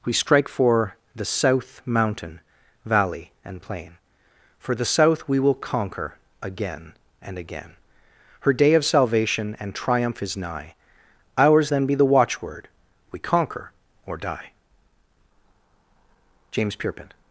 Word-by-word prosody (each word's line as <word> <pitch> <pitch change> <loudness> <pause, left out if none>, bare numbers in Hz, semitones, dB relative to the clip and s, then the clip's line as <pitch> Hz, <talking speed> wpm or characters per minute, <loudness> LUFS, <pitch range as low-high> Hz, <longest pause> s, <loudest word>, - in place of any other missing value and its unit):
We 120 - -3
strike 145 +3 +4
for 115 -6 +2 0.2
the - - -7
South 130 0 0
Mountain, 110 -9 -2 0.5
Valley, - - 0
and 95 -2 -12
Plain, 90 -3 -12 0.6
For 125 - -4
the 120 0 -3
South 160 +4 +3
we 135 -1 +1
will 140 0 +3
conquer 120 -7 -6 0.2
again 90 -5 -8 0.3
and 95 -2 -12
again; 85 -2 -12 0.7
Her 140 - +3
day 145 +4 +5
of 160 -3 +4
salvation 110 -7 +2
and 100 -2 -9
triumph 120 -3 -1
is 100 0 -5
nigh, 85 -4 -9 0.6
Ours, 155 0 +6
then, 140 -2 +1
be 140 - +1
the 140 0 +5
watchword, 135 -3 +1 0.4
"We - - -11
conquer - - -2 0.3
or - - -8
die." - - -9 2.0
JAMES 105 -2 -2
PIERPONT. - - -8
120 Hz, 130 wpm, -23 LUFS, 100-140 Hz, 2.0 s, Ours